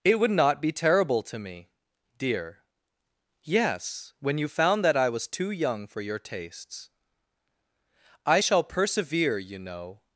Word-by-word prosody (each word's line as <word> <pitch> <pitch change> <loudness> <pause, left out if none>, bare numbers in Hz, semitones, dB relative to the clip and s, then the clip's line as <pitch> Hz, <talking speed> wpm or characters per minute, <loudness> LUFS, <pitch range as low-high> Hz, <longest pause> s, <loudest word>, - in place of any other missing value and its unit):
"It 225 - +5
would 235 0 +3
not 145 -7 +3
be 155 - 0
terrible 160 - +3
to 120 - -11
me, 90 -5 -13 0.5
dear." 80 0 -4 0.8
"Yes; - - -1
when 140 0 -2
you 150 0 -1
found 170 +7 +2
that 160 -3 +5
I 130 -1 +3
was 115 -1 -5
too 185 +3 -4
young 125 - -3
for - - -9
your 105 +1 -6
tastes." 85 -5 -12 1.4
"I - - +5
shall 190 -3 +4
persevere, 170 - 0
you 95 0 -12
know. 90 +2 -13
145 Hz, 150 wpm, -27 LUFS, -, 1.4 s, It